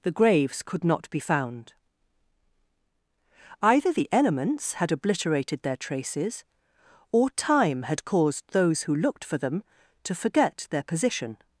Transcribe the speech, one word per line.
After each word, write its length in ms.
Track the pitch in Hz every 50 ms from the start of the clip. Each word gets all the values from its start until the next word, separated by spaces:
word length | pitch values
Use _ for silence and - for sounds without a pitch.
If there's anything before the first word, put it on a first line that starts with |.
| -
The 80 | 180
graves 520 | 156 - 220 226 196 151 139 131 - - -
could 200 | - - 165 -
not 260 | 170 156 - - -
be 100 | - 151
found. 540 | - - 165 147 131 120 123 120 113 - _ _ _ _ _ _ _ _ _ _ _ _ _ _ _ _ _ _ _ _ _ _ _ _ _ _ _ _ _ _ _ _ _ _ - - - _
Either 320 | - 214 240 285 - 370 -
the 160 | - 143 -
elements 640 | - 240 285 233 151 127 135 208 302 285 - - -
had 180 | - 175 165
obliterated 720 | 165 143 - 202 202 - - 165 156 139 135 - 151 135
their 160 | - 139 131
traces, 680 | - - - 147 135 127 - - 147 160 220 - - _ _ _ _ _ _ _ _ _ _ _ _ _ _
or 180 | - 233 254 262
time 540 | _ - - - 302 285 226 156 135 127 123
had 220 | 131 156 - _
caused 400 | - 202 180 156 151 139 - _
those 360 | _ - 190 180 170 160 - -
who 120 | - 147
looked 280 | 147 180 285 - - -
for 140 | - 165
them 260 | 147 - 131 143 190 - _ _ _ _ _ _ _ _
to 120 | - 185
forget 520 | - - 226 - 302 269 170 _ - - -
their 120 | - 139 -
position. 540 | - 165 165 262 240 - - 127 113 110 _ _ _ _ _